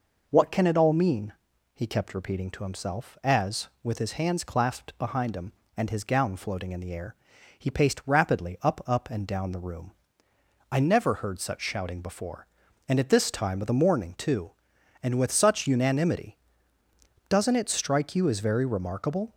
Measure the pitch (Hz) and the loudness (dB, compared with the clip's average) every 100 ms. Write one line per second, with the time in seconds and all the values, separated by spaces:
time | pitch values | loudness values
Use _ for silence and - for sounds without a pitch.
0 | _ _ _ 147 151 - 185 165 160 160 | _ _ _ 4 4 2 4 6 4 4
1 | 185 117 104 - _ _ _ _ 117 107 | 2 0 -4 -12 _ _ _ _ -2 -2
2 | 95 98 92 95 92 - 98 92 98 92 | -2 -6 -4 -4 -4 -6 -8 -6 -6 -6
3 | - - 131 131 98 107 - _ 120 113 | -10 -4 2 2 2 -4 -10 _ -4 -2
4 | 113 - 165 175 - 127 123 - - - | -4 -2 -2 -2 -2 0 0 -2 -16 -8
5 | 120 131 123 92 90 _ _ - 110 104 | -4 -2 -4 -6 -10 _ _ -4 -2 -4
6 | - 131 123 92 - 92 92 90 90 85 | 0 0 0 -4 -6 -6 -6 -8 -6 -8
7 | 95 - _ - - _ 135 - 143 - | -10 -14 _ -20 -20 _ -6 2 2 2
8 | - 143 165 117 87 92 147 - - 123 | 2 2 4 0 -2 -2 -2 -2 -2 -2
9 | - 113 98 95 95 90 90 85 90 _ | -2 -6 -4 -4 -4 -6 -8 -10 -14 _
10 | _ _ _ _ _ _ _ 131 147 226 | _ _ _ _ _ _ _ 0 4 4
11 | 156 107 104 92 - 98 - 107 92 87 | 2 -2 -4 -6 -8 -6 -6 -4 -6 -6
12 | 90 - 90 85 - _ _ _ - 131 | -10 -8 -10 -10 -18 _ _ _ 0 0
13 | 131 175 - - 98 95 98 120 175 151 | 4 2 2 -2 -2 -2 -2 2 4 2
14 | 87 - - 120 82 _ _ _ _ _ | -2 -8 -2 -2 -4 _ _ _ _ _
15 | - 123 127 - 208 - - 123 131 135 | -2 0 0 4 4 4 0 2 2 2
16 | 170 113 104 _ _ _ _ _ _ _ | 0 -2 -6 _ _ _ _ _ _ _
17 | _ _ _ 196 214 247 - - - 139 | _ _ _ 2 4 0 0 -4 0 0
18 | 151 185 180 101 110 113 131 104 90 98 | 2 0 2 2 2 2 2 0 -2 -4
19 | - 185 226 | -2 -2 -4